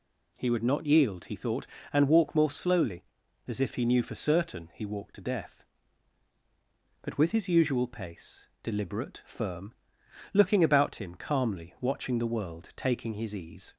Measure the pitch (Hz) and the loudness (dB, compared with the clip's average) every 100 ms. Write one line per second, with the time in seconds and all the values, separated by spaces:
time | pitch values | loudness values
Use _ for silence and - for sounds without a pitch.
0 | _ _ _ _ 123 117 120 139 156 156 | _ _ _ _ -2 0 0 0 4 4
1 | 123 92 - 104 123 120 - - - 147 | 4 -2 -8 -6 -4 -4 -6 -20 -2 2
2 | 139 165 160 156 151 - 175 180 131 87 | 6 4 4 2 0 0 0 2 0 -4
3 | _ _ _ _ - 113 131 - 120 127 | _ _ _ _ -10 -4 -2 0 2 2
4 | 113 110 - 165 - 87 82 - 104 104 | 2 -4 0 0 0 -8 -12 -8 -6 -6
5 | - - 95 123 - - _ _ _ _ | -8 -8 -4 -4 -6 -18 _ _ _ _
6 | _ _ _ _ _ _ _ _ _ _ | _ _ _ _ _ _ _ _ _ _
7 | - - 165 226 185 170 147 127 123 - | -8 0 2 2 2 4 4 0 -2 -4
8 | 90 85 - - - _ - 104 92 104 | -10 -10 -16 -16 -20 _ -4 -2 -2 -4
9 | 135 - - - 107 87 101 _ _ _ | -6 -12 -20 -6 -4 -4 -10 _ _ _
10 | _ - - 196 190 202 160 143 - - | _ -20 0 2 4 4 6 4 4 -2
11 | 92 87 - 139 123 92 82 - 123 139 | -10 -8 -2 0 0 -4 -8 -4 -4 -2
12 | - 120 117 117 90 82 - - 135 120 | -2 -2 0 -2 -4 -8 -14 -4 -2 -2
13 | 113 104 110 98 82 87 - | -4 -4 -4 -6 -8 -12 -14